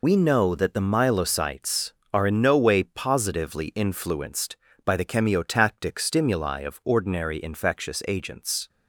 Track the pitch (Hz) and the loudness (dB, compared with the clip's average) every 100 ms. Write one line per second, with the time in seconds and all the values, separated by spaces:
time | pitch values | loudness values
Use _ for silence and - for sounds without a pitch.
0 | 143 196 165 131 95 87 95 107 98 110 | 4 4 4 4 2 2 -2 0 0 2
1 | 127 101 87 - 76 67 - - - _ | 2 2 0 -2 -4 -6 -6 -6 -6 _
2 | _ 101 101 104 127 147 113 98 90 - | _ 0 2 4 4 6 6 4 2 -6
3 | 131 135 101 80 80 - 80 - 101 90 | -2 0 0 -4 -6 -6 -6 -2 -2 -2
4 | 90 78 65 - - - _ _ - 92 | -4 -4 -4 -8 -8 -12 _ _ -2 -2
5 | 90 117 110 92 82 117 107 _ 85 - | 0 0 2 2 0 2 2 _ -8 -6
6 | - 160 151 87 73 69 71 - - 117 | -2 0 0 0 -4 -6 -8 -8 0 0
7 | 95 90 82 78 80 78 92 - - - | 0 -4 -4 -6 -8 -2 -2 -2 -8 -8
8 | - 95 - 62 - - - _ | -4 -6 -6 -12 -8 -8 -8 _